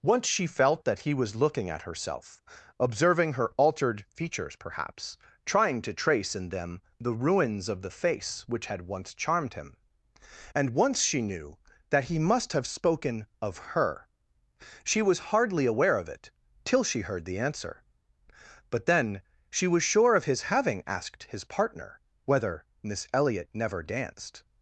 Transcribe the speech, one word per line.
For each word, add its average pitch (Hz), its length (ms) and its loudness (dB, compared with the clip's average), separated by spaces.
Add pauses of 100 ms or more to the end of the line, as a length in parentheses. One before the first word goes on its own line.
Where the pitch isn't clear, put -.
Once 233 220 4
she - 220 0
felt 143 360 4
that 104 180 0
he 147 120 0
was 117 220 0
looking 123 340 0
at 80 140 -8
herself, - 580 -10 (380)
observing 156 540 4
her 123 220 -2
altered 135 540 2
features, 101 460 -8
perhaps, - 600 -10 (300)
trying 196 340 2
to 104 140 -6
trace 120 420 0
in 92 140 -6
them 87 320 -6 (180)
the 120 140 -2
ruins 117 560 0
of 95 140 -4
the 95 120 -10
face - 520 -2
which 117 180 -4
had 87 220 -8
once 95 260 -8
charmed 160 400 -2
him; - 240 -14 (800)
and 139 180 2
once 240 260 2
she 147 220 0
knew 85 340 -6 (360)
that 139 140 4
he 170 120 -2
must 202 360 2
have 139 120 0
spoken 139 600 -2 (160)
of 101 160 -6 (160)
her; 104 320 0 (760)
she - 160 0
was 190 300 2
hardly 202 340 2
aware 123 320 4
of 87 100 -4
it, - 240 -14 (320)
till 254 200 4
she - 160 -2
heard 92 260 -4
the 92 140 -6
answer; 120 420 -6 (880)
but - 160 0
then 117 340 2 (300)
she - 160 -2
was 170 160 4
sure 226 320 4
of 180 120 2
his 135 160 0
having 196 440 0
asked - 380 -8
his - 200 -10
partner - 560 -4 (240)
whether 110 420 0 (180)
Miss 104 280 -6
Elliot 123 400 0
never 104 300 -4
danced? - 640 -10 (180)